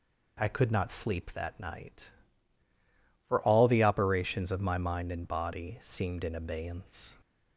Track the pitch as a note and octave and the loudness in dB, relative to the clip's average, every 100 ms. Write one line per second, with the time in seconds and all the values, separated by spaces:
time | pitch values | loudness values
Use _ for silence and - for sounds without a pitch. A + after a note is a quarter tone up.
0 | _ _ _ - G#2+ - B2 G#2+ F2+ - | _ _ _ -4 -4 0 2 2 2 0
1 | A#2+ F2 - G2 E2+ - E2 - - - | 2 -4 -6 -8 -8 -8 -12 -10 -16 -18
2 | - _ _ _ _ _ _ _ _ _ | -20 _ _ _ _ _ _ _ _ _
3 | _ _ _ B2 A2+ G#2+ A#2+ A#2 G#2+ G2+ | _ _ _ 2 6 8 8 8 4 4
4 | G2 F#2 F2 - F2+ F#2 F#2+ F2+ F2 F2 | 2 2 0 -4 -2 -2 -2 -2 -2 -4
5 | F2 F2 F2 E2 E2+ F2 E2+ - - - | -4 -6 -4 -4 -4 -6 -10 -10 -6 -2
6 | F#2 F2 E2+ E2 E2 D#2+ E2 F2 - - | -2 -2 -4 -6 -6 -6 -6 -10 -10 -12
7 | - - _ _ _ | -12 -16 _ _ _